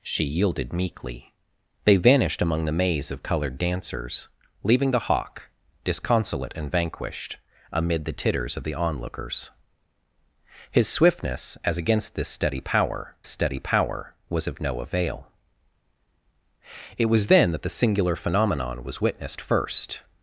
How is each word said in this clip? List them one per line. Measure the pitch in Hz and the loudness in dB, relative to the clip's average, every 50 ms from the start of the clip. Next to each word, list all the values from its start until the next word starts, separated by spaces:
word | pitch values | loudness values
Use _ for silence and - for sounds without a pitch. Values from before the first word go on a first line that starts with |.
She | _ - - - 80 | _ -4 -2 -2 -2
yielded | 69 73 85 101 95 82 71 64 62 - | 0 0 0 0 0 0 -2 -4 -4 -2
meekly. | 90 92 - _ - - 62 60 60 - _ _ _ _ _ _ _ _ _ _ _ _ | -2 -2 -4 _ -8 -10 -10 -10 -12 -14 _ _ _ _ _ _ _ _ _ _ _ _
They | 104 101 | 6 6
vanished | 92 90 120 135 135 98 85 - - | 8 8 6 6 6 4 0 0 0
among | - 85 78 80 80 | 0 2 2 0 0
the | 78 | 0
maze | 78 87 92 90 82 73 69 - | 0 2 0 0 0 -2 -2 -4
of | 69 67 - | -6 -6 -4
coloured | - 87 78 73 69 65 | -2 -2 0 0 -2 -2
dancers, | 64 87 87 90 92 - - - 60 60 62 - - - - _ _ _ _ _ _ - | -2 -2 -2 -2 -2 -4 -4 -6 -6 -6 -6 -6 -6 -6 -8 _ _ _ _ _ _ 2
leaving | - 120 127 139 135 | 2 2 4 4 0
the | 123 120 - | 0 -2 2
Hawk, | - 73 64 - - _ - - - _ _ _ _ _ _ _ | 2 0 0 0 -6 _ -18 -20 -20 _ _ _ _ _ _ _
disconsolate | - 85 - - - 120 113 107 - - 69 65 65 - | -2 -2 -2 0 2 2 2 2 0 -4 -4 -4 -6 -6
and | 82 76 69 | -6 -6 -2
vanquished, | 87 87 85 82 - - 62 50 - - - - - - _ _ _ _ _ - - | 0 0 0 -2 -6 -8 -10 -8 -8 -10 -10 -10 -12 -14 _ _ _ _ _ -6 -4
amid | - 82 85 85 80 76 | -2 0 0 0 0 -2
the | 78 73 | -4 -6
titters | - - 117 85 69 60 60 - | -2 -2 0 0 0 -2 -2 -4
of | 69 67 | -4 -4
the | 76 71 | -6 -4
onlookers. | 73 85 82 78 65 58 57 - - 58 60 - - - - _ _ _ _ _ _ _ _ _ _ _ _ _ _ _ _ _ _ _ _ - - - _ | -2 -2 -2 -2 -4 -6 -8 -8 -10 -8 -6 -8 -8 -8 -10 _ _ _ _ _ _ _ _ _ _ _ _ _ _ _ _ _ _ _ _ -20 -20 -20 _
His | - 123 117 | 2 4 4
swiftness, | - - - 160 175 - - - 67 64 - - - - - - | 4 4 6 4 4 4 2 -4 -4 -2 -2 -2 -2 -2 -2 -2
as | 87 80 | -2 -2
against | 85 82 95 110 107 - - _ | 0 0 0 0 0 0 -2 _
this | 73 71 | -2 0
steady | - - - - 76 67 65 | 0 0 2 0 0 -2 -4
power | - - - 110 95 62 52 52 52 - - _ - | -6 -2 0 0 0 0 -2 -8 -10 -14 -16 _ -6
steady | - - - 85 73 69 65 | -6 -2 0 -2 -2 -2 -4
power, | - - - 107 85 57 52 52 - - _ _ _ _ | -4 0 0 0 0 0 -4 -8 -10 -12 _ _ _ _
was | 82 82 - | -2 -2 -2
of | - 69 - | -2 -4 -4
no | 76 69 64 62 | -4 -4 -2 -4
avail. | 62 - - 90 90 76 53 - - _ _ _ _ _ _ _ _ _ _ _ _ _ _ _ _ _ _ _ _ _ _ _ _ _ _ _ _ - - - - - - | -6 -4 -2 -2 -2 -2 -4 -8 -12 _ _ _ _ _ _ _ _ _ _ _ _ _ _ _ _ _ _ _ _ _ _ _ _ _ _ _ _ -20 -18 -18 -18 -16 -2
It | - 117 | 0 2
was | 110 113 110 98 | 4 4 4 6
then | 104 185 180 123 90 | 6 6 6 6 4
that | 82 78 - | 2 0 0
the | - | 0
singular | - - 127 113 104 98 92 87 82 | 2 2 2 2 2 2 2 0 0
phenomenon | - - 87 87 101 110 104 85 69 64 62 60 60 64 | 0 -2 0 2 2 2 2 0 -2 -2 -4 -6 -6 -6
was | 64 - - | -6 -4 0
witnessed | 104 110 - - 78 78 - - | -2 -2 -2 -2 -4 -4 -4 -4
first. | - - 120 85 58 - - - - - - - _ _ _ _ | -2 0 0 0 0 -2 -4 -4 -4 -4 -8 -14 _ _ _ _